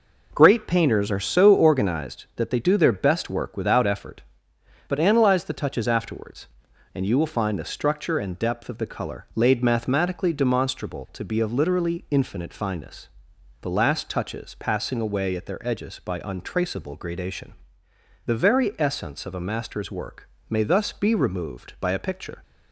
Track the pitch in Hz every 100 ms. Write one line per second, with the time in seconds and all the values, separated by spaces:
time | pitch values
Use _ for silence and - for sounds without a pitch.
0 | _ _ _ - 160 226 - 175 156 107
1 | 104 98 - 175 202 196 160 131 98 80
2 | 69 - - - 117 123 175 196 151 107
3 | 139 170 - 92 69 - 95 120 107 98
4 | - - - _ _ _ _ - _ 135
5 | 170 226 220 185 - 147 143 - 113 117
6 | - 85 - - - - _ _ _ 95
7 | 95 127 156 - 107 101 - - 147 151
8 | - 156 101 87 117 123 - 113 113 -
9 | 85 64 - - 123 131 120 117 - 139
10 | 180 180 180 147 131 127 135 - 101 78
11 | 67 - 98 110 110 120 165 180 170 170
12 | - 143 127 98 85 - 101 90 - -
13 | - - - - - - 92 92 120 151
14 | - 131 107 - - - - 107 - 120
15 | 110 101 95 90 - 95 120 113 73 -
16 | - 87 - 92 - 180 - 95 76 71
17 | 85 87 92 - - - - _ _ _
18 | _ _ - 113 180 254 254 - 143 -
19 | 78 71 - 92 90 113 - 110 98 92
20 | 65 - - _ _ 110 110 190 208 -
21 | 208 220 120 90 80 62 - - 92 95
22 | - - - - - _ _